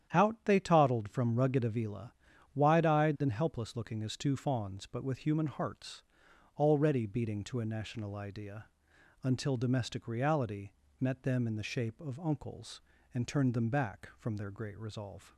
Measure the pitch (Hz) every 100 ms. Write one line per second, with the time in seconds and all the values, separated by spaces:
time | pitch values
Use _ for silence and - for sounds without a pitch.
0 | _ 165 208 226 - 196 - 165 139 120
1 | 104 - 117 113 131 131 117 113 110 101
2 | 117 _ _ - _ 135 147 165 160 151
3 | 156 147 143 107 165 - 110 120 107 110
4 | 107 - 143 135 - 123 98 95 - 123
5 | 135 123 151 156 156 - 135 - - -
6 | _ _ _ - _ - 147 151 151 135
7 | 110 113 117 104 101 123 110 110 104 -
8 | 104 101 101 101 104 104 - _ _ _
9 | _ _ 131 127 151 127 123 127 113 120
10 | - 113 143 156 113 101 98 _ _ _
11 | 127 127 135 127 117 107 104 - 113 -
12 | 156 127 170 147 - - 120 - _ _
13 | _ 123 120 147 131 120 113 143 113 -
14 | - - 120 104 101 101 107 92 110 110
15 | 101 92 -